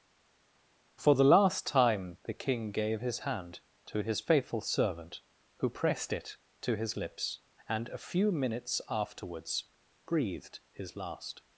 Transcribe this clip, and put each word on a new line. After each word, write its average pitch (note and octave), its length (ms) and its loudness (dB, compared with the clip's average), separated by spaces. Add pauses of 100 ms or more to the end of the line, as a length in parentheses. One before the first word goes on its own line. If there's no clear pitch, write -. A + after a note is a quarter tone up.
(1000)
For D3 160 6
the B2+ 80 6
last F3 420 6
time G#2 600 2
the A#2 80 -4
king A2+ 400 -2
gave G#2+ 260 0
his A#2+ 200 -4
hand F#2 420 -6 (240)
to G#2+ 180 -2
his G#2+ 160 -2
faithful C3+ 400 2
servant, F2 640 -2 (380)
who B2 100 0
pressed - 420 -2
it - 240 -6 (280)
to F3+ 120 2
his A2 220 -4
lips, - 420 -6 (300)
and A2+ 180 -2
a A#2 180 -10
few G3 280 2
minutes B2+ 580 -2
afterwards F#2+ 800 -6 (360)
breathed G#2+ 540 -2 (140)
his F#2+ 240 -10
last. F2+ 440 -10 (160)